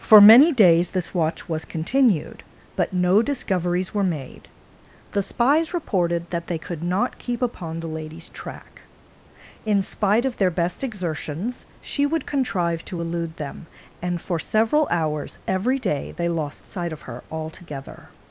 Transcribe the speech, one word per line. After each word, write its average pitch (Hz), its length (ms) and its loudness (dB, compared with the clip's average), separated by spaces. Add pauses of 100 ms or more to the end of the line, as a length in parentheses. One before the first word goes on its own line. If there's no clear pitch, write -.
For 220 180 8
many 240 320 10
days 175 380 6
this - 240 -4
watch 165 340 -2
was 160 160 -2
continued, 196 800 0 (320)
but - 160 0
no 180 300 2
discoveries 185 720 -2
were 202 100 0
made. 156 460 -6 (640)
The 196 120 0
spies 302 500 0
reported 170 580 -2
that 170 160 -4
they 170 100 -2
could 160 280 -6
not 185 360 -2
keep 240 240 -4
upon 170 380 -4
the 165 100 -6
lady's 156 400 -8
track. - 540 -12 (800)
In 202 180 2
spite 214 420 0
of 254 140 -2
their 185 140 2
best 175 320 -2
exertions 180 840 -4 (160)
she - 240 -2
would 294 200 -2
contrive 175 600 -2
to 170 160 -4
elude 165 360 -4
them, 143 320 -8 (320)
and 175 200 -2
for 170 180 -2
several 226 520 0
hours 156 480 -2 (100)
every 214 300 0
day 151 380 -2
they 175 120 0
lost 160 420 -4
sight 170 220 -4
of 151 100 -10
her - 280 -10
altogether. 156 800 -8 (200)